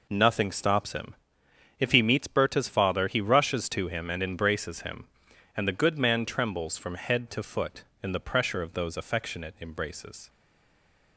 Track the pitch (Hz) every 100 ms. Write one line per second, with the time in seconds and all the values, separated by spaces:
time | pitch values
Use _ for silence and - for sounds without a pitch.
0 | _ 101 113 - 101 - 101 101 - 76
1 | - - _ _ _ _ _ _ 127 131
2 | 110 143 - - 135 143 - - 98 92
3 | 95 113 101 135 139 127 - - 87 85
4 | 85 90 92 90 104 104 - 80 90 -
5 | - _ _ - _ - 98 90 160 151
6 | 123 117 110 - 117 87 80 - 90 87
7 | - 123 120 - - - 80 - - _
8 | 98 90 - 127 - 95 82 90 85 80
9 | - 113 - 87 80 - 82 80 78 -
10 | - - - _ _ _ _ _ _ _
11 | _